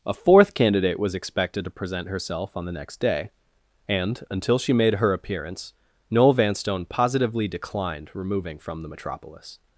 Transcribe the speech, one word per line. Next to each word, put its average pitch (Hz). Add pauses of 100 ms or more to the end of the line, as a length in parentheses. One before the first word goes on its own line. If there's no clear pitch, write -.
A 101
fourth 196
candidate 98
was 95
expected 92
to 90
present 90
herself 92
on 87
the 87
next 76
day; 98 (560)
and, 98
until 107
she 139
made 113
her 101
appearance, 90 (360)
Noel 127
Vanstone 104
positively 123
declined 87
removing 92
from 80
the 78
metropolis. 76 (180)